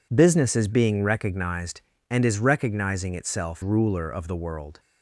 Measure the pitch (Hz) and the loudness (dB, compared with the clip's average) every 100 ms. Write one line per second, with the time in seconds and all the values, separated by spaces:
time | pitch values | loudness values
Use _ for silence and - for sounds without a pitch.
0 | _ 120 170 170 127 117 104 117 117 104 | _ 6 6 6 2 0 0 2 2 2
1 | 101 110 107 92 87 87 87 - _ _ | 0 0 -2 -4 -6 -6 -8 -12 _ _
2 | _ 123 120 101 123 147 123 104 98 95 | _ 0 2 2 2 2 0 -2 -2 -4
3 | 92 87 - 104 82 82 95 107 110 92 | -4 -6 -6 -6 -6 -6 0 2 2 0
4 | 80 92 85 87 85 80 76 - _ _ | -4 -8 -6 -6 -6 -8 -12 -18 _ _